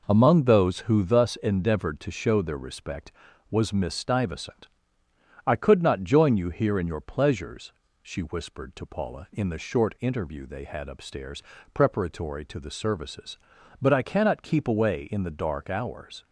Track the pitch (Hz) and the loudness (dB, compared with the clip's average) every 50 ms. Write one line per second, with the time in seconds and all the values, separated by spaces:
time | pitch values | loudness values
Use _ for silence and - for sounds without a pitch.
0 | - - 104 104 123 143 175 170 131 120 113 104 92 90 92 - - - 110 104 | 2 4 6 6 8 8 6 6 6 8 6 8 6 4 2 -2 0 2 2 2
1 | 98 87 120 120 120 107 - - - 107 101 95 87 113 110 92 - 82 76 - | 4 4 4 4 4 4 -2 -4 -2 0 0 2 2 2 0 0 0 -4 -6 -6
2 | - 98 - - - 117 110 104 90 78 76 67 65 65 - - _ 80 73 73 | -10 -10 -10 -2 0 2 2 2 2 0 -6 -6 -8 -10 -14 -12 _ -10 -10 -10
3 | _ - _ _ - - _ _ _ _ - 110 113 - 101 98 90 82 - - | _ -18 _ _ -20 -20 _ _ _ _ 0 0 0 2 0 0 0 0 -4 -6
4 | - - 127 127 127 92 73 - - - - _ - _ _ _ _ _ _ _ | -4 -2 0 0 0 -2 -6 -10 -12 -16 -16 _ -20 _ _ _ _ _ _ _
5 | _ _ _ _ _ _ _ - _ 135 120 - - - 214 180 170 156 113 95 | _ _ _ _ _ _ _ -6 _ 0 0 2 6 6 6 6 6 2 2 0
6 | 95 87 127 151 160 147 120 98 87 87 82 - 110 104 101 98 87 85 80 78 | 0 4 6 6 6 6 4 2 0 -2 -2 0 0 0 2 0 -2 -2 -4 -6
7 | - - - - 135 147 131 - - 113 120 - - - _ _ _ _ _ _ | -10 -8 -2 0 0 0 0 -2 -6 -12 -14 -16 -18 -20 _ _ _ _ _ _
8 | _ - - - 85 76 - 82 80 - _ - 67 71 _ - - - - - | _ -10 -8 -8 -8 -6 -6 -8 -8 -10 _ -14 -14 -14 _ -14 -14 -12 -8 -8
9 | 67 62 62 67 - _ - 113 104 90 82 - - - - 127 110 98 - _ | -8 -8 -10 -14 -16 _ -6 -4 -4 -4 -4 -6 -10 -2 0 0 0 0 -2 _
10 | 117 127 123 123 92 71 76 71 67 65 71 67 71 - - 73 73 - 67 - | -6 -4 -4 -4 -6 -8 -10 -12 -12 -12 -12 -12 -12 -10 -10 -10 -10 -10 -12 -14
11 | - - - 71 65 67 71 - _ - - - - - _ - 143 127 - 113 | -16 -12 -12 -10 -10 -10 -12 -14 _ -20 -20 -20 -20 -14 _ 0 0 2 2 -2
12 | 95 85 - - - 76 71 71 78 - - 80 69 78 - - - 110 107 82 | -4 -4 -6 -8 -8 -8 -8 -10 -12 -10 -12 -12 -10 -10 -12 -6 -4 -4 -4 -4
13 | 73 - - - _ - - _ _ _ _ _ - - - - 127 135 139 131 | -6 -14 -14 -18 _ -18 -20 _ _ _ _ _ -20 -20 -12 -2 2 2 2 2
14 | 123 - - 196 214 214 165 - - - - 151 - - 113 104 110 107 90 73 | 0 -2 -2 2 2 2 0 -2 -2 -2 -2 0 0 0 0 2 2 2 0 -2
15 | 71 - 107 101 92 87 78 76 82 78 73 71 - - 92 101 120 101 65 - | -6 -6 -4 -4 -4 -4 -4 -4 -4 -2 -2 -4 -6 -6 -6 -6 -6 -6 -10 -14
16 | - - - - _ _ | -18 -20 -20 -20 _ _